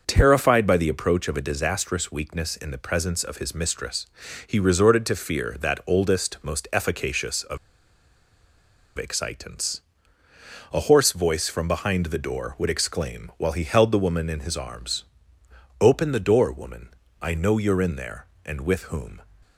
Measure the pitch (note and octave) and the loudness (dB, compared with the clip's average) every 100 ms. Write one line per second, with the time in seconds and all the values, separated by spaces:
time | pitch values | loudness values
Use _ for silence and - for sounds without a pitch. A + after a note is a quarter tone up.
0 | - - C#3 C#3 - A#2 G2 F2+ E2 - | 2 6 8 6 6 4 4 4 2 0
1 | F2+ F2 - C#2+ C#2 C#2+ D#2+ F#2+ - F2+ | 0 0 0 -4 -4 -2 -2 -2 -4 -4
2 | - C#2+ D#2 E2+ D#2+ - D2+ C2+ - F2 | -4 -6 -6 -6 -6 -8 -10 -10 -4 -2
3 | F2+ E2+ - - D#2 D2+ E2 - B1 - | -2 -4 -6 -8 -10 -6 -6 -6 -8 -10
4 | - _ - - - A2 F#2 F2+ G#2+ A#2 | -10 _ -16 -16 -4 2 4 6 6 6
5 | A2+ G2+ - D2+ A#1 B1 D2 D2 - F2+ | 0 -6 -4 -4 -4 -4 -4 -4 0 2
6 | G2 F#2 - - D2+ D#2+ - G#2 - F2 | 4 0 -2 -8 -8 -8 -4 -2 -2 -4
7 | C2+ - A#1 - - C#2 _ _ _ _ | -4 -4 -6 -8 -8 -12 _ _ _ _
8 | _ _ _ _ _ _ _ _ _ - | _ _ _ _ _ _ _ _ _ -12
9 | - - A#1+ - - - - - _ _ | -8 -6 -6 -10 -16 -8 -6 -6 _ _
10 | _ _ _ - - - - E2 - D3 | _ _ _ -20 -20 -20 -6 -4 6 6
11 | C3 F2 E2+ E2 - - E2+ E2+ G#2 F#2+ | 6 0 0 0 -2 -4 -2 -2 0 -2
12 | E2 D#2+ C#2 B1+ A#1+ - - - - - | -2 -4 -4 -6 -8 -4 -4 -2 -4 -4
13 | C#2 A#1 G#1+ _ E2 D#2 E2 A#2 A2+ G#2+ | -6 -8 -16 _ -4 -2 2 4 4 4
14 | F#2 E2+ D#2+ D#2 D2 D2+ B1 A#1 A#1+ - | 2 0 -2 -6 -6 -6 -8 -12 -8 -8
15 | _ _ _ _ _ - _ - A#2 C3+ | _ _ _ _ _ -20 _ 6 6 6
16 | D3+ B2 F#2+ A#2 F2+ B1+ B1+ A#1 A#1 _ | 0 0 4 4 4 -2 -12 -14 -18 _
17 | _ _ E2 D#2+ F#2 A2 G#2 F#2 F2+ C2+ | _ _ -6 0 2 2 2 2 0 -4
18 | B1 G#1 - _ - D2+ D2 F#2+ - D#2+ | -10 -14 -20 _ -12 -6 -2 -2 -2 -10
19 | A1+ G1+ - _ _ | -10 -18 -20 _ _